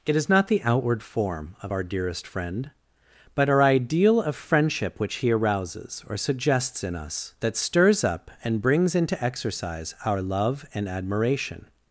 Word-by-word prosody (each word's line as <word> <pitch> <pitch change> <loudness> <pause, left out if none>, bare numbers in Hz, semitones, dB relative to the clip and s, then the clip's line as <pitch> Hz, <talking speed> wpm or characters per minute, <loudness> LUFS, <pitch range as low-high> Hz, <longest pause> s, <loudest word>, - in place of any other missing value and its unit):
It 150 - +1
is 155 -1 0
not 195 0 +6
the 210 -1 +2
outward 120 -1 +1
form 90 -5 -5
of 100 0 -7
our 95 -1 -2
dearest 90 -1 -5
friend, 95 +10 -6 0.6
but 140 0 +3
our 140 0 +6
ideal 160 - +5
of 150 -8 -3
friendship 150 -3 0
which 105 -2 -3
he 125 -3 +1
arouses 105 -6 -2
or 105 - -5
suggests 130 +2 0
in 90 -3 -4
us 80 -1 -7
that 115 -1 -2
stirs 190 +4 +5
up 85 -1 -3
and 115 -2 -1
brings 160 - +3
into 165 -7 0
exercise 90 -9 -4
our 100 -3 0
love 105 +10 -2
and 105 -1 -3
admiration. 100 +8 -2
115 Hz, 165 wpm, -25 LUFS, 95-145 Hz, 0.6 s, not